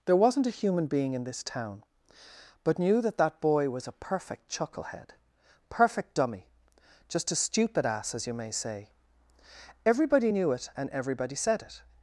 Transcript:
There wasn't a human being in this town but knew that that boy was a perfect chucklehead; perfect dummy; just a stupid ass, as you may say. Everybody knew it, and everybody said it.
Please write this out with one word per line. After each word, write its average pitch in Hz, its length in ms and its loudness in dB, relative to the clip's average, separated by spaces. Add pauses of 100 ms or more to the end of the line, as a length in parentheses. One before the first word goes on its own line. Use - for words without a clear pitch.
There 180 100 6
wasn't 247 320 4
a 233 40 -2
human 175 360 0
being 139 260 0
in 127 100 -4
this 127 200 -8
town 107 400 -8 (800)
but 160 160 0
knew 196 220 4
that 220 160 -2
that 156 240 0
boy 147 280 2
was 127 180 -6
a 123 40 -10
perfect - 580 -8
chucklehead; - 600 -8 (600)
perfect - 440 2
dummy; 120 340 0 (600)
just - 240 -4
a 165 40 -4
stupid 220 500 0
ass, 110 280 -4
as 117 140 -6
you 123 60 -6
may 113 180 -8
say. 104 380 -6 (960)
Everybody 240 460 4
knew 190 220 2
it, 123 240 -2
and 139 160 -6
everybody 131 440 -4
said 220 280 -2
it. - 200 -18 (200)